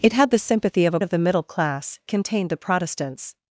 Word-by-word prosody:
It 225 0 +6
had 275 +2 +5
the 235 - +5
sympathy 205 -6 +2
of 170 - 0
a - - +2
of 195 - -1
the 175 - 0
middle 175 -1 +2
class, 150 -5 -4
contained 200 -3 -1
the 165 - -1
Protestants. 160 -7 -4
180 Hz, 220 wpm, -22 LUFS, 165-210 Hz, -, It